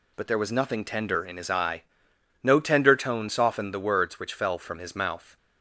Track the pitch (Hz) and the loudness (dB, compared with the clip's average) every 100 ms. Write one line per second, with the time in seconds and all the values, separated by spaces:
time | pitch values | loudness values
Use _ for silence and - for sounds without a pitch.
0 | _ - 107 113 104 120 135 113 101 110 | _ -10 -2 0 0 -2 -2 -4 -4 -4
1 | 107 87 90 90 87 92 85 82 _ _ | -2 -2 -2 -10 -4 -2 -2 -4 _ _
2 | _ _ _ _ 123 147 151 147 139 135 | _ _ _ _ 4 4 6 4 6 4
3 | 135 117 107 - 117 110 101 98 101 98 | 2 -4 -4 2 2 2 -6 -4 0 2
4 | 90 - 92 - 101 87 - 85 87 98 | 0 -4 -12 -4 -4 -4 -6 -10 -8 -6
5 | 95 82 - _ _ _ | -4 -6 -14 _ _ _